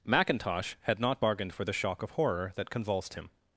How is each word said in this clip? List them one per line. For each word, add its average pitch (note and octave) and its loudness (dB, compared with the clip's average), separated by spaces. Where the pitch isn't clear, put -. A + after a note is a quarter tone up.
Mackintosh A2 2
had G#2+ 0
not B2 2
bargained G#2 2
for G#2 -4
the G#2 0
shock F#2+ -2
of G#2+ -6
horror F#2+ 0
that - -6
convulsed G#2 -4
him. E2 -10